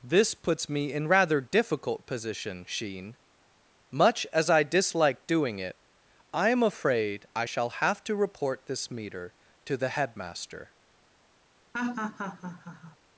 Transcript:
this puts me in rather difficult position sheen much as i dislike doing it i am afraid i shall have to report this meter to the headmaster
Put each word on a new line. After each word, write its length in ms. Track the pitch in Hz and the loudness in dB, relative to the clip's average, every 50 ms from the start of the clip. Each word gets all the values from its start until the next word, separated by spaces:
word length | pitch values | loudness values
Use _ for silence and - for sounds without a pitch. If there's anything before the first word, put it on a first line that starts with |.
| - | -2
this 300 | 123 151 190 220 - - | 4 4 4 4 4 0
puts 320 | _ - 175 165 - - | _ -2 -2 -2 -2 -2
me 240 | - 147 147 143 147 | -4 -2 -2 -2 -2
in 160 | 127 151 151 | -2 -2 2
rather 340 | 156 185 196 190 160 156 143 | 4 4 4 6 4 2 0
difficult 640 | 131 - - 208 233 - 160 - - 127 113 - - | 0 2 2 2 2 2 -4 -2 -2 -4 -4 -4 -6
position 580 | - 135 117 110 113 104 - - 107 92 90 90 | -8 -8 -6 -4 -6 -6 -4 -6 -8 -8 -8 -10
sheen 520 | - - - 117 101 95 92 92 104 120 _ _ _ _ _ _ _ _ _ _ _ _ _ _ _ | -8 -8 -6 -6 -6 -8 -8 -10 -12 -14 _ _ _ _ _ _ _ _ _ _ _ _ _ _ _
much 340 | - 139 170 226 226 - - - - | 2 4 4 4 4 2 -8 0 0
as 160 | 160 160 170 | 0 4 6
i 140 | 165 156 151 | 4 4 4
dislike 640 | 135 143 185 190 - - 165 156 143 131 - _ | 4 2 2 2 2 2 4 4 4 4 0 _
doing 320 | - 165 165 147 123 104 98 | 0 0 2 2 0 -2 -4
it 180 | 95 92 - _ _ _ _ _ _ _ _ _ _ _ - | -8 -8 -10 _ _ _ _ _ _ _ _ _ _ _ -2
i 160 | 151 185 220 | 2 2 4
am 140 | 247 247 240 | 4 4 4
afraid 640 | 208 - - - 147 127 117 110 104 101 101 - _ _ | 2 2 2 0 2 2 4 2 0 -2 -6 -10 _ _
i 100 | 117 117 | -4 -4
shall 260 | 117 - 127 120 120 | -2 -2 -2 -2 -2
have 340 | - - 147 170 202 - _ | 0 0 2 2 2 0 _
to 100 | - 214 | -4 0
report 520 | 202 208 196 - - 147 135 131 - _ | 0 0 0 0 -2 -2 -2 -2 -4 _
this 240 | - 135 123 - - | -8 -6 -6 -6 -8
meter 440 | 127 117 107 98 92 90 90 90 _ _ _ _ _ _ _ | -8 -8 -8 -8 -8 -8 -10 -12 _ _ _ _ _ _ _
to 120 | - 147 | -4 -2
the 120 | 117 131 127 | -2 -2 -2
headmaster 840 | - 151 139 123 113 104 92 85 85 - - _ 82 - 76 - _ _ _ _ _ _ _ _ _ _ _ _ _ _ _ _ _ _ _ _ _ 233 247 240 233 226 214 208 - - 202 185 175 - - 180 170 - - 175 156 - - 165 - _ _ _ _ | 0 -2 -2 -2 -4 -10 -10 -10 -10 -12 -12 _ -12 -14 -14 -18 _ _ _ _ _ _ _ _ _ _ _ _ _ _ _ _ _ _ _ _ _ -4 -4 -2 -2 -2 -4 -6 -4 -6 -8 -8 -8 -10 -12 -12 -12 -12 -16 -16 -16 -16 -18 -20 -20 _ _ _ _